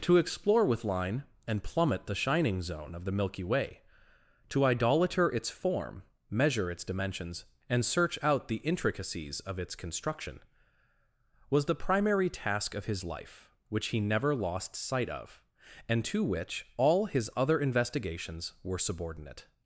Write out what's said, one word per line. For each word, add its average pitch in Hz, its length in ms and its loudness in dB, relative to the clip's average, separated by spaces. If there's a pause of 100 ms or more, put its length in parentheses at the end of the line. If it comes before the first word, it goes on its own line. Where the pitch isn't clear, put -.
To 175 160 6
explore 202 480 4
with 120 180 2
line 98 420 -2 (220)
and 107 160 -2
plummet 156 440 0
the 101 80 -2
shining 131 480 0
zone 78 320 -8
of 87 100 -8
the 95 60 0
Milky 98 320 0
Way, 113 380 -2 (680)
to 139 160 2
idolater 143 640 4
its - 220 -2
form, 90 520 -4 (240)
measure 110 440 2
its 87 120 -8
dimensions, 92 640 -4 (240)
and 120 160 2
search - 380 0
out 147 240 2
the 113 100 -2
intricacies 95 840 -4
of 95 180 -6
its 87 160 -6
construction, - 680 -8 (1080)
was 143 140 4
the 165 100 0
primary 196 560 2
task - 420 -2
of 104 120 -6
his 98 180 -2
life, - 480 -10 (180)
which 107 180 -2
he 117 120 0
never 110 340 2
lost 95 420 -4
sight 123 340 -2
of, 64 360 -12 (420)
and 117 180 2
to 214 180 0
which 92 420 -2 (120)
all 165 280 4
his 131 320 0
other 135 220 2
investigations 113 960 -2 (100)
were 92 160 -2
subordinate. 80 680 -4 (200)